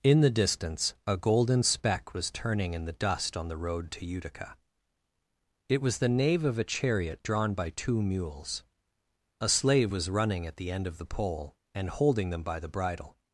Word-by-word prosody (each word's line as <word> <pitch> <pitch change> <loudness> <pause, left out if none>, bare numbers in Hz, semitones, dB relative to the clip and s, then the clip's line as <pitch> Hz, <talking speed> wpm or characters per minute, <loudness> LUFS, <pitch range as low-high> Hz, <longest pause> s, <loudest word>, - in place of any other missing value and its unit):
In 140 +3 +8
the 140 -2 +7
distance 95 -7 +1
a 100 - +1
golden 120 +6 +4
speck - - +2
was - - -2
turning 105 -6 -2
in 85 -1 -6
the 85 0 -9
dust - - 0
on 85 - -6
the 80 - -7
road 85 0 -5
to 85 - -9
Utica; 90 0 -9 1.1
it 135 - +4
was 130 -6 0
the 125 - +3
nave 150 +7 +3
of 135 -6 +1
a 115 - +1
chariot 105 - -1
drawn 110 -1 0
by 90 -4 -3
two 110 +7 -1
mules; 90 -7 -4 0.8
a - - -2
slave 135 -6 +5
was 95 -2 -2
running 100 -4 0
at 80 - -10
the 90 -1 -6
end 95 0 -4
of 85 -1 -10
the 85 - -9
pole, 85 -8 -5 0.2
and 95 -2 -4
holding 120 -10 +2
them 85 -1 -6
by 80 0 -4
the 80 - -9
bridle. 90 0 -5
95 Hz, 195 wpm, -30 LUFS, 85-115 Hz, 1.1 s, In